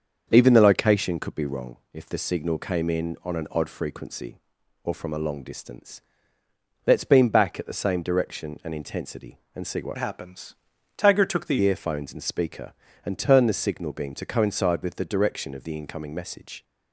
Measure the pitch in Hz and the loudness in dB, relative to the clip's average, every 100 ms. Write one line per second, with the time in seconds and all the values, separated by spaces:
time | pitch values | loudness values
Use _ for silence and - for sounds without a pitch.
0 | _ _ _ 110 123 120 104 98 110 104 | _ _ _ 6 8 8 8 6 2 2
1 | - 82 - 80 71 67 62 60 _ 80 | 0 -4 -6 -4 -4 -6 -8 -14 _ -16
2 | - 80 - 87 80 80 - 87 82 82 | -10 -8 -4 -4 -2 -4 -2 -2 0 -2
3 | 82 80 90 85 78 85 80 - 78 - | -4 -6 -6 -6 -2 -2 -2 -4 -6 -6
4 | - - 60 55 _ _ _ _ - 80 | -12 -10 -12 -14 _ _ _ _ -8 -6
5 | 80 76 78 73 67 67 - 60 - - | -6 -4 -4 -6 -10 -14 -14 -16 -16 -20
6 | _ _ _ _ _ _ _ _ - 120 | _ _ _ _ _ _ _ _ 2 2
7 | - 135 123 107 95 - - - 101 90 | 6 6 6 4 2 -2 -8 -4 -2 -2
8 | 85 90 - - 78 73 82 78 76 92 | 0 -2 -2 -6 -10 -8 -8 -8 -6 -8
9 | 69 - 60 - _ - 92 - 69 - | -8 -12 -16 -18 _ -10 -6 -6 -6 -6
10 | 120 - 90 92 - _ _ _ _ - | -6 -6 -14 -14 -20 _ _ _ _ 2
11 | 202 196 196 165 - 131 98 92 82 76 | 4 4 2 0 0 2 2 2 -2 -4
12 | 73 76 - - 82 - 57 _ _ _ | -6 -8 -6 -4 -4 -6 -14 _ _ _
13 | - 95 110 135 120 - 107 87 82 71 | -10 -4 4 6 6 0 -2 -2 -6 -6
14 | 71 71 92 117 107 - 92 85 90 - | -8 -8 -4 0 0 2 0 0 -4 -6
15 | 90 98 101 - - 67 76 78 76 80 | -4 0 0 -2 -10 -10 -8 -8 -8 -10
16 | 76 80 85 - - - _ _ _ | -8 -8 -10 -16 -16 -18 _ _ _